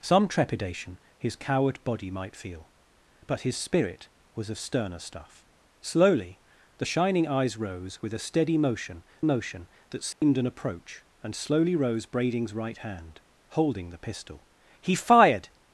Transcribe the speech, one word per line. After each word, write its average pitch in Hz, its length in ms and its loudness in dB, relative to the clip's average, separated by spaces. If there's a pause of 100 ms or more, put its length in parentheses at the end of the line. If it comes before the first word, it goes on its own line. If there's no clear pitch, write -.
Some 196 260 4
trepidation 95 720 -2 (180)
his - 180 -4
coward 135 480 0
body 104 260 -4
might 95 260 -8
feel, 85 340 -14 (580)
but 135 140 -4
his 127 140 -2
spirit - 540 -2 (240)
was 107 160 -8
of 110 80 -6
sterner 98 420 -4
stuff. - 460 -16 (340)
Slowly 160 600 2 (400)
the 120 60 -2
shining 175 420 2
eyes 131 280 0
rose 95 460 -8
with 107 100 -6
a 110 80 -6
steady 160 380 0
motion 113 460 -2 (200)
motion 117 440 0 (220)
that - 120 -8
seemed 143 360 2
an 127 80 2
approach, - 580 -6 (180)
and 110 140 -8
slowly 165 400 2
rose 120 300 0
Brading's 120 480 -2
right 113 240 -6
hand, 87 420 -10 (300)
holding 107 400 0
the 87 80 -14
pistol. - 480 -12 (340)
He 185 140 2
fired! 180 560 6 (240)